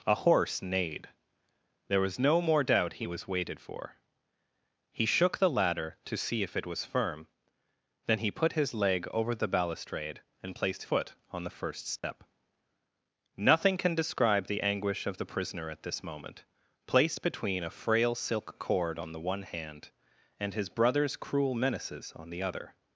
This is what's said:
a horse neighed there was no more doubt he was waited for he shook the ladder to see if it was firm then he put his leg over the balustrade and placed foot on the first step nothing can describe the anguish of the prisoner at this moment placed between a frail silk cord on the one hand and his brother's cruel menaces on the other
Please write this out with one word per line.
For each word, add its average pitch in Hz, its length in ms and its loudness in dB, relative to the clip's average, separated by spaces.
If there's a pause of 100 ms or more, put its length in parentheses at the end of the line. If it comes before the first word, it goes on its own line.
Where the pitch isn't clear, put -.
a 107 80 6
horse 117 480 4
neighed 92 460 -2 (760)
there 98 140 4
was 95 160 0
no 147 240 4
more 160 220 4
doubt 101 300 2
he - 120 -6
was 87 220 -6
waited 90 320 -2
for 50 380 -10 (920)
he - 140 0
shook - 340 2
the 185 120 6
ladder 87 560 0
to 113 100 -4
see 113 260 -2
if 95 140 -4
it 92 100 0
was - 280 -6
firm 82 340 -2 (800)
then 110 140 2
he 104 200 -2
put 160 140 2
his 147 200 0
leg 95 380 2
over 113 240 0
the 110 120 -2
balustrade 85 760 -2 (200)
and 95 140 -8
placed - 280 -4
foot - 320 -2 (180)
on 87 100 -4
the 87 160 -8
first - 320 -6
step - 340 -8 (1120)
nothing 156 400 4
can 170 200 0
describe 110 500 2
the 104 160 -2
anguish 101 460 0
of 95 100 -4
the 95 80 -2
prisoner 90 420 -4
at 78 140 -10
this - 220 -8
moment 76 400 -10 (420)
placed 143 360 4
between 95 420 -2
a 82 60 -4
frail 113 440 2
silk - 460 -4
cord 85 400 0
on 82 120 -8
the 80 140 -6
one 95 160 -2
hand 78 480 -10 (480)
and 101 160 -4
his 104 160 -2
brother's 131 460 2
cruel 139 400 0
menaces 117 600 -4
on 82 140 -10
the 87 140 -4
other - 300 -6 (220)